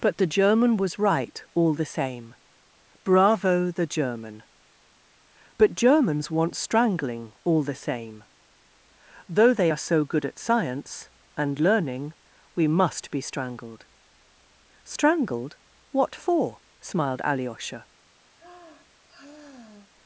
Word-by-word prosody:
But 210 -6 +1
the 195 - +3
German 215 +7 +4
was 195 -3 -2
right 205 -1 0
all 165 -2 +3
the 160 - -2
same. 125 -5 -6 0.7
Bravo 185 -2 +4
the 175 0 -2
German! 120 -8 -5 1.2
But 430 - +5
Germans 240 - +3
want 165 +1 0
strangling 145 - -1
all 165 -3 +3
the 140 -1 -5
same. 115 -5 -8 1.1
Though 220 +8 +6
they 180 -8 +2
are 155 - +1
so 155 0 +1
good 150 0 -2
at - - -7
science 210 - -3 0.3
and 145 -1 -2
learning 155 - +1 0.4
we 160 -3 +2
must 175 +2 0
be 140 - -3
strangled." 120 -4 -9 1.0
"Strangled, 245 - 0 0.3
what 270 -1 0
for?" 350 -2 -1 0.2
smiled 135 -4 -3
Alyosha. 130 -5 -4
160 Hz, 110 wpm, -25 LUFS, 135-200 Hz, 1.2 s, Though